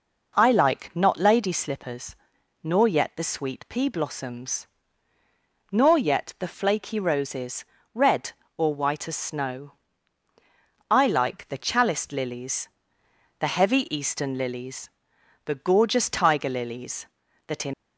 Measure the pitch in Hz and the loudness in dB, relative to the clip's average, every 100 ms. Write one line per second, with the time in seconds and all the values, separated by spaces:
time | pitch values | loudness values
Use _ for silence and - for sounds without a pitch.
0 | _ _ _ - 240 226 143 - - 170 | _ _ _ 4 6 6 4 2 -6 2
1 | 190 - 196 240 202 175 - 139 123 120 | 2 4 4 4 2 -4 -4 -6 -8 -12
2 | - - _ _ _ _ 160 180 226 156 | -14 -18 _ _ _ _ 0 4 4 4
3 | - - - - 135 127 - 240 269 170 | 0 -4 -8 -4 -6 -6 -8 -2 -2 -2
4 | 147 - 127 120 127 - - _ _ _ | -4 -4 -10 -8 -8 -8 -10 _ _ _
5 | _ _ _ _ _ _ _ 202 285 330 | _ _ _ _ _ _ _ 4 4 4
6 | 170 139 - - 180 - 196 208 - 214 | 2 -2 -4 -10 -10 -2 -2 -2 -2 -4
7 | 185 143 139 135 123 - - _ _ 220 | 0 0 -2 -6 -8 -10 -14 _ _ 0
8 | 269 160 - - _ - 160 143 143 151 | 2 2 -4 -16 _ -2 -2 0 -2 -2
9 | - 160 - 151 135 127 143 _ _ _ | -6 -8 -6 -4 -4 -6 -14 _ _ _
10 | _ _ _ _ _ _ _ _ _ 226 | _ _ _ _ _ _ _ _ _ 2
11 | 269 147 123 - - 139 - 240 233 147 | 4 2 0 -4 -12 -8 -2 2 2 0
12 | - 135 127 123 127 - - _ _ _ | -4 -4 -6 -6 -8 -8 -10 _ _ _
13 | _ _ _ _ 151 180 190 262 - 147 | _ _ _ _ -4 2 4 4 0 -6
14 | 139 - 139 131 127 123 127 - - _ | -6 -4 -4 -2 -4 -6 -10 -14 -18 _
15 | _ _ _ _ - 143 - 190 220 247 | _ _ _ _ -8 -4 2 4 4 2
16 | - - 170 151 139 127 120 120 123 - | 0 2 2 2 -2 -4 -6 -8 -10 -12
17 | - _ _ _ - 151 139 135 _ | -14 _ _ _ -10 -6 -6 -8 _